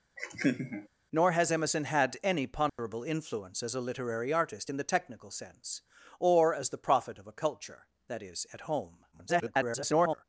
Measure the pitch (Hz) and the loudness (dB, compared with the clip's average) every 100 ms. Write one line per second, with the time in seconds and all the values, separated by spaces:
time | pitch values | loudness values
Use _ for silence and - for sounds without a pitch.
0 | _ - - - 147 123 123 104 - _ | _ -16 -14 0 0 0 -6 -8 -12 _
1 | _ 156 180 165 170 165 151 160 139 151 | _ 2 4 4 2 2 2 0 0 2
2 | 131 - 196 175 127 - 151 - 113 113 | 2 0 0 0 -2 0 -2 0 -6 -6
3 | 135 156 - 110 92 98 120 127 123 127 | -4 -4 -4 -8 -6 -8 -6 -4 -6 -4
4 | 123 113 123 160 160 104 - 139 139 185 | -4 -2 0 0 0 -4 -6 -6 0 0
5 | - 104 101 - 98 - - - _ - | -2 -18 -14 -12 -14 -16 -14 -14 _ -20
6 | - - 180 175 160 139 135 131 - 131 | -20 0 6 6 6 2 -4 -6 2 2
7 | - 110 101 - 156 117 - - _ _ | 2 -14 -16 -2 -2 -2 -14 -16 _ _
8 | _ 113 98 85 - - - 147 90 - | _ -10 -8 -12 -12 -12 -4 -4 -4 -14
9 | _ - - - - 135 127 117 139 156 | _ -20 0 0 2 0 0 -2 2 4
10 | 170 151 | 4 2